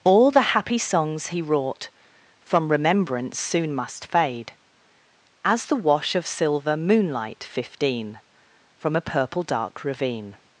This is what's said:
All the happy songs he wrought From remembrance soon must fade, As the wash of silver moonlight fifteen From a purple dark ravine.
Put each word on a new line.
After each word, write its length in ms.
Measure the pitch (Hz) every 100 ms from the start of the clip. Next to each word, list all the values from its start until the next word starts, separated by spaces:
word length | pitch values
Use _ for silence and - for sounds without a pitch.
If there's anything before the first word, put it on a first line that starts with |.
All 280 | 185 196 262
the 260 | 269 - 220
happy 220 | - 240
songs 480 | - 180 156 156 -
he 160 | 175
wrought 480 | 151 151 135 - - _ _ _ _ _
From 320 | _ 175 156
remembrance 680 | 147 156 196 170 123 127 -
soon 380 | - 170 160
must 320 | 139 123 - -
fade, 460 | 175 151 120 113 - _ _ _ _ _ _ _ _
As 220 | 185 226 -
the 80 |
wash 400 | 277 156 147 -
of 100 | 180
silver 500 | 160 - 156 147 143
moonlight 720 | 151 170 226 185 127 110 - -
fifteen 720 | - 123 - 143 123 107 110 _ _ _ _ _ _
From 180 | 156
a 60 | 160
purple 420 | - 147 131 180
dark 400 | 170 123 107 -
ravine. 540 | 143 131 131 117 101 101 _ _